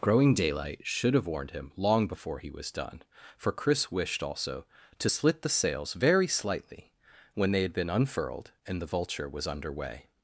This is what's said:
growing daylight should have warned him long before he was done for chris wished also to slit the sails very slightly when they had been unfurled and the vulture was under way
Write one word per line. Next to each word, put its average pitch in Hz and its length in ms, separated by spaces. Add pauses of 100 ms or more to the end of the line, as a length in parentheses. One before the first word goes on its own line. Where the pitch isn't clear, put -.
growing 127 320
daylight 73 480
should - 320
have 117 140
warned 73 240
him 69 260
long 104 300
before 80 320
he 73 100
was 71 220
done - 320 (340)
for - 140
chris - 400
wished 87 320
also 71 420 (320)
to - 120
slit - 340
the - 80
sails 73 440
very 175 320
slightly - 680 (420)
when 98 180
they 95 100
had 92 120
been 87 160
unfurled 85 640 (140)
and 92 140
the 87 60
vulture 87 420
was 73 180
under 73 240
way 71 360 (180)